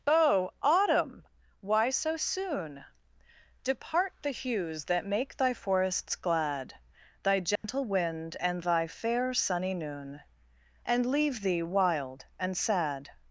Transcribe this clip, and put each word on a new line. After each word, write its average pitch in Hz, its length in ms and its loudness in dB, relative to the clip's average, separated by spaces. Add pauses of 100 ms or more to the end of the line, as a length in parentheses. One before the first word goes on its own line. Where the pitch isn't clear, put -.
Oh, 285 420 4 (140)
Autumn! 311 640 2 (320)
why 214 300 2
so 320 260 -2
soon 208 720 -4 (760)
Depart 339 580 0
the 294 80 -2
hues 180 560 -4
that 175 200 0
make 208 320 -2
thy 254 160 2
forests 185 640 0
glad, 151 580 -2 (520)
Thy 196 160 4
gentle 208 420 -2
wind 165 560 0
and 180 240 -2
thy 170 240 2
fair 240 460 -2
sunny 185 420 -2
noon, 143 460 -6 (640)
And 240 220 2
leave 277 340 0
thee 180 220 0
wild 165 640 0 (120)
and 185 160 -2
sad! 147 540 0 (220)